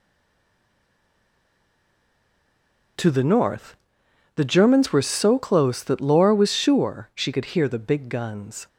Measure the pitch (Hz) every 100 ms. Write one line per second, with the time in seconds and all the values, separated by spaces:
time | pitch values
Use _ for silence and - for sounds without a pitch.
0 | _ _ _ _ _ _ _ _ _ _
1 | _ _ _ _ _ _ _ _ _ _
2 | _ _ _ _ _ _ _ _ _ -
3 | 180 131 131 233 101 98 - _ _ _
4 | _ _ _ - 131 165 220 269 262 147
5 | 131 - 208 262 - 175 135 123 - 139
6 | 139 151 196 214 202 - - 277 117 95
7 | - - - 135 - 185 139 117 107 147
8 | 123 120 117 104 104 - -